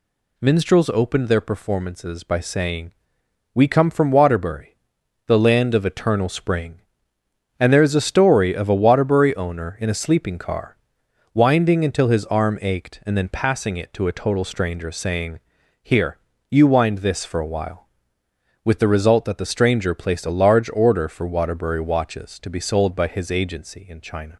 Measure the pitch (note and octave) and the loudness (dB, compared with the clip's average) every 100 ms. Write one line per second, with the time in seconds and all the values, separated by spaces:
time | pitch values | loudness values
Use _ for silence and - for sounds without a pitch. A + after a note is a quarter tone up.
0 | _ _ _ _ B2 E3 - F3+ D#3+ A2 | _ _ _ _ 0 0 4 2 2 -2
1 | A#2+ C#3 A#2 A2 - G#2 - G2 F2+ F2+ | 0 -2 0 0 0 -8 -4 -6 -6 -10
2 | F2+ E2+ - F2 - G2 F2 E2+ E2+ _ | -12 -12 -4 -4 -4 -6 -4 -6 -10 _
3 | _ _ _ _ _ A#2+ C#3 D#3 E3 - | _ _ _ _ _ 0 2 4 2 0
4 | D3+ C3+ D3 A2+ F2 D2 - _ _ _ | 2 4 4 2 -2 -8 -16 _ _ _
5 | _ _ - A2 A2+ A#2+ B2 A2+ F#2+ - | _ _ 0 4 4 4 2 0 -2 -4
6 | A#2 G2+ F#2 - - F2 E2 E2+ _ _ | -2 -2 -4 -6 -4 -4 -6 -18 _ _
7 | _ _ _ _ _ _ B2+ C#3 D3+ D3 | _ _ _ _ _ _ 4 6 4 2
8 | - - F#3+ B2 F#2 F#2 G2+ G2 A2 C3 | 0 2 4 4 2 -2 0 2 4 4
9 | C3+ C#3+ C#3+ - F2+ E2+ E2+ G2+ A2 G#2 | 2 2 2 0 -6 -8 -10 -6 -6 -4
10 | - D#3+ G#2+ F2 - E2 - _ _ _ | 0 -2 -2 -10 -8 -8 -10 _ _ _
11 | _ _ _ A2 A#2+ D#3 E3+ E3 D3+ C#3 | _ _ _ 2 4 4 2 2 0 0
12 | B2+ A2+ G#2 G#2+ G#2+ G#2 G2+ F#2 - - | 2 2 0 0 0 -2 -4 -6 -8 -12
13 | - G2+ F#2 - C3+ C3 G#2+ F2+ F2 - | -4 -2 -4 -4 -4 -4 -6 -8 -10 -6
14 | F#2 - A2 G2 F#2 - F2+ E2+ E2 - | -6 -2 -4 -4 -6 -4 -6 -4 -10 -8
15 | G2 F2 E2 E2 _ _ _ _ - A#2+ | -6 -6 -8 -12 _ _ _ _ 0 0
16 | D2+ - _ _ _ C#3 D3 C3 A2+ G2 | 0 -6 _ _ _ 4 6 6 2 0
17 | G2 F2 - E2+ D#2 D#2+ E2 F2+ _ _ | -4 -4 -6 -6 -6 -8 -10 -14 _ _
18 | _ _ _ _ _ _ A2 G#2+ G#2+ G2+ | _ _ _ _ _ _ -2 2 2 4
19 | G#2 A2+ G#2 G2 F#2 - A#2+ B2 F#2 E2+ | 4 2 0 -8 -8 0 0 2 -2 -4
20 | - F2 - F2 G2 A2+ A2+ G#2+ A#2 F#2+ | -4 -4 -4 2 4 4 0 2 2 2
21 | D#2 - F2+ E2+ E2+ E2 E2 E2 D#2+ E2 | -4 -8 -6 -4 -4 -4 -4 -4 -2 -4
22 | E2 - - - F#2 F2+ - G#2 G2 F2+ | -4 -12 -18 -16 -10 -10 -2 0 0 0
23 | E2+ - E2+ F2+ F#2 D#2+ - F2+ F#2 D#2+ | -4 -4 -4 -4 -4 -8 -16 -20 -20 -20
24 | - E2 D#2 | -14 -14 -14